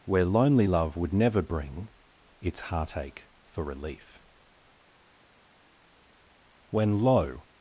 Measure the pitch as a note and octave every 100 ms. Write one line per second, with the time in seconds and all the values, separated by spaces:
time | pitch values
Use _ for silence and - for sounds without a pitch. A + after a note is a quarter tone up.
0 | - F#2+ F2+ G#2+ C#3 C3+ G2+ F2 D#2+ D#2+
1 | E2+ F#2+ A#2 G#2 D#2+ D#2+ C#2 C2+ A2 _
2 | _ _ _ _ F#2 - - E2 D#2 -
3 | C#2 - - _ _ - D2 C#2 D2+ C2+
4 | - - - _ _ _ _ _ _ _
5 | _ _ _ _ _ _ _ _ _ _
6 | _ _ _ _ _ _ _ G#2+ G#2+ G#2
7 | B2 B2 D2 C2+ - _